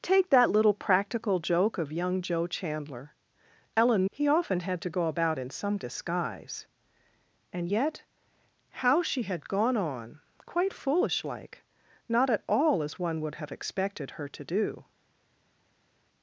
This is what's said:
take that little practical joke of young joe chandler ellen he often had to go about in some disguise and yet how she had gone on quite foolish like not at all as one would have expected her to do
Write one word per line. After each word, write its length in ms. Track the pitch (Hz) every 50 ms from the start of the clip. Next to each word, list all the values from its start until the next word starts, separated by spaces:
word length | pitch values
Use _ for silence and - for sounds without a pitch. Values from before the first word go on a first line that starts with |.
take 300 | - - 381 392 370 _
that 180 | 277 247 247 175
little 240 | 202 214 220 214 202
practical 640 | _ - - 190 - - _ - 226 - 214 190 175
joke 380 | 156 175 170 170 190 220 -
of 140 | - 160 143
young 320 | 151 170 175 180 180 190 180
joe 240 | - 175 165 170
chandler 640 | 175 - - 190 160 151 156 147 151 139 120 139 151 _ _ _ _ _ _ _ _ _ _ _ _ _
ellen 300 | 220 233 247 233 190 185 196
he 160 | _ - 294
often 340 | 285 294 339 - - 190 175
had 200 | 165 185 185 175
to 100 | - 180
go 160 | 160 185 170
about 320 | 165 147 170 165 165 156 143
in 120 | 127 131
some 280 | - - - 202 208 196
disguise 840 | - 120 - - - - 170 180 160 117 98 82 - - - - - _ _ _ _ _ _ _ _ _ _ _ _ _ _ _ _ _ -
and 160 | 180 170 175
yet 340 | 202 214 269 311 311 - - _ _ _ _ _ _ _ _ _ _ _ _ _
how 320 | - - - 247 277 349
she 220 | 330 - - 269 208
had 240 | 170 185 160 - -
gone 280 | 202 196 220 247 254
on 440 | 226 180 156 135 120 113 117 135 147 _ _ _ _ -
quite 280 | - - 349 370 392 -
foolish 500 | - - 269 285 359 285 180 - - -
like 380 | 147 123 107 101 - - - _ _ _ _ _ _ - _ _ -
not 220 | 226 233 262 262
at 120 | 240 - _ -
all 340 | 202 240 311 320 254 165
as 160 | 147 151 - -
one 220 | 175 170 160 160
would 160 | 151 151 143
have 160 | - 160 -
expected 600 | - - - - - - 190 196 _ - 143 131
her 180 | - - 147 143
to 140 | - - 143
do 400 | - 170 208 214 151 113 - - _ _ _ _ _ _ _ _ _ _ _ _ _ _ _ _ _ _ _ _ _ _ _ _ _ _ _